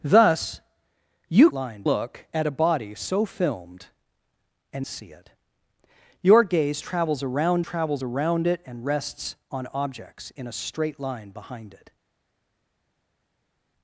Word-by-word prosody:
Thus, 165 +1 +5 0.7
you 255 - +9
line 115 -6 -7
look - - -2
at 155 -1 -1
a - - 0
body 145 -8 0
so 195 - -1
filmed, 110 - -5 0.9
and - - -6
see - - -10
it: - - -23 0.9
your 215 +5 +9
gaze 150 -6 0
travels 165 -6 -2
around 160 +6 0
travels 160 -5 -3
around 155 +7 -1
it 175 0 +1
and 120 -1 -12
rests 145 0 -4
on 130 -2 -6
objects 135 -4 -7
in 130 -3 -11
a 120 - -10
straight 155 +4 -4
line 120 -7 -7
behind 110 -1 -13
it. - - -25
145 Hz, 125 wpm, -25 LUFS, 125-170 Hz, 0.9 s, you